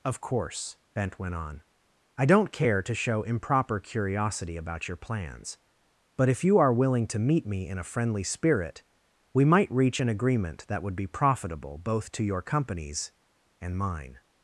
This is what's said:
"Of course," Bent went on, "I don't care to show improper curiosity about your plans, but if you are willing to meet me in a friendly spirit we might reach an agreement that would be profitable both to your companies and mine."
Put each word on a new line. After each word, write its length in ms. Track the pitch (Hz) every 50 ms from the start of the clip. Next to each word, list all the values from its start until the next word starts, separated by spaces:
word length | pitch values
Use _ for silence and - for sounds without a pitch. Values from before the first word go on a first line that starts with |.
| _
"Of 160 | 135 123 -
course," 580 | - - 135 113 85 - - - - - - _ _ _ _
Bent 240 | 104 101 95 - -
went 160 | 98 90 87
on, 260 | 82 80 76 73 71 _ _ _ _ _ _ _ _ _ _ _
"I 80 | - 139
don't 260 | 135 185 214 202 -
care 300 | - - 147 120 104 95
to 140 | 92 - 113
show 260 | - - 123 113 107
improper 580 | - 110 120 113 - - 143 131 127 - 110 98
curiosity 800 | - - - 113 101 95 95 104 107 107 - - 95 85 82
about 300 | 82 80 85 82 80 -
your 100 | - 90
plans, 640 | - - - 117 107 87 71 62 58 50 - - _ _ _ _ _ _ _ _ _ _ _ _
but 100 | - 131
if 160 | 127 127 - -
you 140 | 185 202
are 160 | 196 151 135 117
willing 320 | 117 131 135 127 120 113 -
to 100 | - 104
meet 260 | 110 131 160 170 -
me 220 | 104 101 95 92
in 100 | 78 95
a 140 | 92 87 -
friendly 320 | - 120 117 117 110 101 92
spirit 600 | - - - - 165 147 101 85 76 - - _ _ _ _ _ _ _ _ _ _
we 140 | _ 131 139
might 240 | 151 170 196 156 -
reach 320 | - 127 131 131 - -
an 80 | 131 117
agreement 560 | 107 101 123 131 131 113 95 82 76 - - -
that 140 | 104 85
would 140 | 87 101 92
be 100 | 90 98
profitable 720 | 90 - - 143 139 131 - - 90 82 76 71 71 71 78
both 340 | 87 113 113 110 104 -
to 120 | - - 107
your 180 | 101 95 90
companies 680 | - - 151 147 135 - 98 85 76 71 73 - - - _ _ _ _ _ _ _ _ _ _
and 160 | 92 90 90
mine." 440 | 92 101 95 87 78 67 65 65 67 _ _ _ _